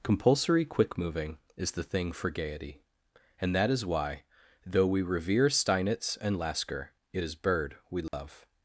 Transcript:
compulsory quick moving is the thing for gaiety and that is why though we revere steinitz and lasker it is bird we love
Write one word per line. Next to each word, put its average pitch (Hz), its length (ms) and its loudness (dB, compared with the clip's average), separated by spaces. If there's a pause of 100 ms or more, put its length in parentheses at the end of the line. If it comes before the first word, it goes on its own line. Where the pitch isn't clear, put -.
compulsory 139 600 4
quick - 320 0
moving 80 400 -4 (180)
is - 180 -4
the 85 100 -4
thing 87 280 -2
for - 200 -4
gaiety 76 500 -8 (580)
and 92 160 0
that 98 140 4
is 127 160 0
why 76 380 -2 (420)
though 95 220 4
we 95 160 2
revere 90 440 2
steinitz 95 720 0
and 101 200 -2
lasker 78 540 -6 (180)
it 90 140 -4
is 78 120 -4
bird 80 440 -2 (120)
we 90 120 -2
love 73 440 -10 (180)